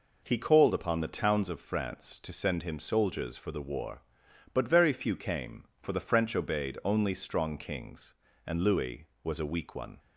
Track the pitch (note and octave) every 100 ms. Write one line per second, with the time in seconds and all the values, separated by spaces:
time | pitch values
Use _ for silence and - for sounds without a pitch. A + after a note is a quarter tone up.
0 | _ _ - A#2+ - D#3 C#3 F2+ F2 E2
1 | D#2+ - G#2+ G#2 F2+ D#2+ - E2 B1+ -
2 | - - - - G2 F2+ E2+ D#2 - A2
3 | G2+ D#2+ B1 B1 - D2 C#2 C2+ A1 A1+
4 | _ _ _ - - C3 A2+ E3+ E3+ B2
5 | A2+ F#2+ - D#2+ A#1 A1+ - _ - F#2
6 | - A#2 A2+ F#2+ D#2 D2+ C2+ B1+ - G#2+
7 | G#2 F#2 - F2+ D#2+ D2+ - C#2+ A1 -
8 | - _ _ _ - E2+ F#2+ F2+ B1+ A#1+
9 | D#2 _ E2 D#2 D2+ E2+ D2+ - A1 G1+
10 | _